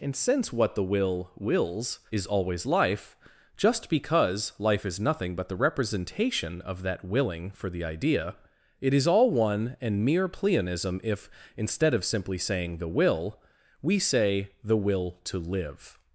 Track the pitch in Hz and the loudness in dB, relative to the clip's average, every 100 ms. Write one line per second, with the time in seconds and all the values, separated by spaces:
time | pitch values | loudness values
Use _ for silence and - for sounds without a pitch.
0 | 139 135 - 277 - 117 110 - 95 101 | -4 -2 2 2 0 2 2 2 0 2
1 | 95 90 90 - 101 180 87 92 - - | 2 0 -6 -6 0 0 0 -2 -6 -10
2 | _ 107 92 101 92 87 120 180 110 104 | _ -4 0 0 0 -2 0 2 2 0
3 | - _ - - _ - 202 - - 151 | -6 _ -20 -20 _ 2 2 2 0 -2
4 | - 160 101 101 - - 107 104 98 87 | 2 2 2 0 -6 -2 2 2 0 -2
5 | 117 156 90 90 92 92 139 - 110 101 | -2 -2 -4 -4 -6 0 0 0 -2 -2
6 | 90 - 247 - 80 87 - 90 92 90 | -4 -2 -2 -2 -6 -8 -8 -4 -4 -4
7 | 92 113 120 82 92 - 95 87 82 80 | -2 0 0 -2 -8 -6 -6 -4 -4 -2
8 | 143 117 82 - - _ _ _ 135 139 | 0 0 -2 -10 -20 _ _ _ 0 2
9 | 143 196 247 131 110 104 117 - 117 101 | 4 4 6 4 2 2 -2 -4 -2 2
10 | 117 170 185 - 202 170 90 87 95 92 | 2 2 0 -2 2 2 0 -2 -2 -2
11 | 110 104 - - - - 107 - 156 120 | -2 -4 -6 -20 -18 -6 -4 2 2 2
12 | - 107 95 92 - 95 87 82 82 101 | 0 -4 -2 -4 -2 -2 -2 -4 -2 2
13 | 175 85 90 - _ _ _ _ 160 202 | 2 2 -4 -8 _ _ _ _ 0 0
14 | - 127 104 98 98 _ 104 110 101 95 | 2 2 4 2 -2 _ 0 2 4 0
15 | 90 - - 95 85 95 78 69 - - | -2 -6 -6 -6 -4 -4 -4 -10 -20 -20
16 | _ | _